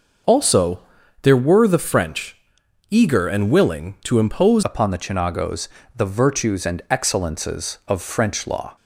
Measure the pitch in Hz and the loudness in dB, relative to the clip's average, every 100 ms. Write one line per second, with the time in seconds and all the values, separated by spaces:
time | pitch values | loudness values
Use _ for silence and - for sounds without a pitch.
0 | _ _ - 262 - 104 87 90 _ _ | _ _ 0 2 4 2 2 -4 _ _
1 | _ _ 135 135 131 196 233 170 - 123 | _ _ 4 4 6 4 4 2 0 -2
2 | 80 - - _ _ _ _ _ _ 214 | -2 -8 -12 _ _ _ _ _ _ 2
3 | 214 117 85 101 101 170 147 76 85 - | 4 2 0 -2 2 2 2 -2 -10 -14
4 | - 117 107 - 190 233 196 - 104 90 | -2 0 0 2 2 2 0 -2 -2 -2
5 | - 95 87 87 82 85 - - _ - | -4 -4 -4 -4 -6 -6 -12 -16 _ -6
6 | 98 98 135 - 117 95 90 87 - 131 | -4 2 0 2 -2 -2 -4 -6 -4 -4
7 | - 101 87 78 82 82 - - - 95 | -2 -2 -4 -6 -8 -8 -10 -14 -6 -6
8 | - - 107 - - - - _ | -4 -2 -2 -4 -8 -8 -8 _